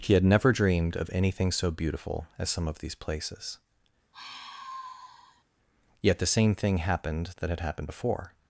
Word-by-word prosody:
He 105 Hz, -, +4 dB
had 95 Hz, -1 st, +6 dB
never 105 Hz, +7 st, +7 dB
dreamed 90 Hz, -6 st, +2 dB
of 80 Hz, -, -5 dB
anything 95 Hz, 0 st, 0 dB
so 90 Hz, +1 st, +1 dB
beautiful 80 Hz, -4 st, -5 dB
as -, -, -4 dB
some 85 Hz, -2 st, -1 dB
of 75 Hz, -, -7 dB
these -, -, -8 dB
places, 75 Hz, -, -7 dB, 2.4 s
yet -, -, +4 dB
the -, -, 0 dB
same 110 Hz, -3 st, +5 dB
thing 100 Hz, -1 st, 0 dB
happened 85 Hz, 0 st, -3 dB
that 90 Hz, -, -4 dB
had 85 Hz, -1 st, -4 dB
happened 75 Hz, -3 st, -6 dB
before. -, -, -5 dB
90 Hz, 155 wpm, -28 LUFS, 80-95 Hz, 2.4 s, never